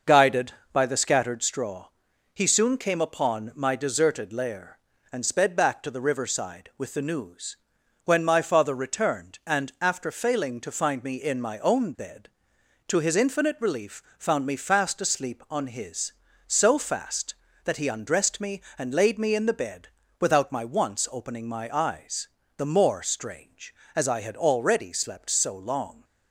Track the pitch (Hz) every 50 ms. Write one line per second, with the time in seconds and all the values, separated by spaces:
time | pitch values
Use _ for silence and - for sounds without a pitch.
0 | _ - 151 139 139 135 117 127 127 123 - - _ _ - 135 131 120 131 120
1 | - - 147 131 117 123 123 113 - - - 147 120 104 95 90 - - _ _
2 | _ _ _ _ _ _ _ - 196 170 - - 214 247 262 254 - 202 185 165
3 | 165 - - - 147 123 113 110 107 117 - - 139 135 135 123 143 139 117 151
4 | 160 156 147 - 110 90 110 120 127 123 107 95 87 - - _ _ _ _ _
5 | _ _ - 123 117 - - 180 185 208 175 185 175 139 127 - - 147 120 131
6 | 120 147 143 131 127 - - - 110 92 87 87 _ - _ - 135 - - 151
7 | 139 151 170 147 104 87 87 - - - - _ _ _ _ _ _ _ _ _
8 | _ - 170 165 165 165 165 165 160 - 175 160 147 143 135 127 131 131 - -
9 | 220 185 123 95 85 92 - - _ - 156 143 139 131 _ _ 180 180 180 -
10 | - 165 - - - 240 254 226 156 131 120 120 - 143 - - 170 147 139 127
11 | 117 135 131 127 139 156 135 127 120 113 107 104 - 165 226 269 247 180 120 -
12 | 120 - - - _ - _ _ _ _ _ _ _ _ _ _ _ - - 170
13 | 151 165 156 190 254 277 - 302 294 302 294 - 233 208 147 117 104 101 - -
14 | _ - _ _ - 170 156 143 131 139 143 123 - - 190 202 190 165 - -
15 | 190 - - - 135 123 117 _ - _ 156 147 139 127 113 127 104 87 80 -
16 | - - _ _ _ _ _ _ _ _ - - - 214 285 294 - - - 98
17 | - - - - - - - _ _ _ _ _ _ - 160 - 151 135 110 110
18 | 107 117 156 196 196 - - - 202 202 196 185 - - - - 135 127 127 160
19 | 202 226 220 202 220 220 214 214 220 226 226 - 127 107 92 90 - - _ _
20 | _ _ _ _ 175 160 160 147 135 - 135 120 117 117 139 214 180 110 101 98
21 | - - 127 127 - - 120 117 113 117 117 113 113 117 - 147 165 143 101 -
22 | - - - - - _ _ _ _ _ _ - 139 147 156 196 196 143 104 90
23 | - - - - - 110 90 76 - _ _ _ - - _ _ - - _ 165
24 | 139 131 120 113 104 110 101 - 170 156 131 120 117 175 233 208 107 90 87 -
25 | - 117 98 92 _ - - - - 131 98 92 95 110 131 139 113 87 - -
26 | _ _ _ _ _ _